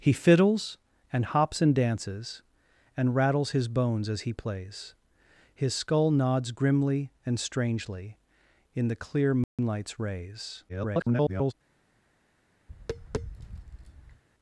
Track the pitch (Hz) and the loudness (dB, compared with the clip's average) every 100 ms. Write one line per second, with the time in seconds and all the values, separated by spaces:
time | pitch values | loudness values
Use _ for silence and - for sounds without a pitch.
0 | 147 127 - 170 196 214 - - _ _ | 2 4 6 6 6 2 -4 -14 _ _
1 | _ 127 113 147 151 - 156 131 120 110 | _ -4 0 2 2 4 4 4 2 0
2 | - 98 120 - _ _ _ _ _ - | -6 -10 -12 -16 _ _ _ _ _ -2
3 | 127 127 135 143 139 139 120 117 123 110 | 0 4 2 2 0 0 0 0 2 0
4 | 104 107 - 110 113 98 95 - - _ | -2 -4 -6 -6 -8 -8 -10 -16 -18 _
5 | _ _ _ _ _ - 131 - - 156 | _ _ _ _ _ -4 -2 -2 0 2
6 | 156 143 127 131 120 117 135 139 139 139 | 4 4 4 2 -2 0 2 4 2 0
7 | 139 _ - 117 - 131 120 113 - 92 | -4 _ -4 -4 -2 -2 -2 -2 -6 -12
8 | 101 107 _ _ _ _ _ - 120 113 | -14 -18 _ _ _ _ _ -4 -2 -2
9 | - 147 139 135 120 - 120 104 104 - | -4 0 2 2 0 -2 -2 -2 -6 -8
10 | 107 95 90 107 - - _ 92 110 101 | -6 -6 -10 -14 -14 -16 _ -6 -2 -2
11 | - 120 147 98 135 - _ _ _ _ | 0 2 2 0 -2 -4 _ _ _ _
12 | _ _ _ _ _ _ - - - - | _ _ _ _ _ _ -20 -16 -12 -12
13 | - - - - - - - - - - | -10 -10 -10 -14 -16 -16 -16 -20 -20 -20
14 | - - _ _ | -20 -20 _ _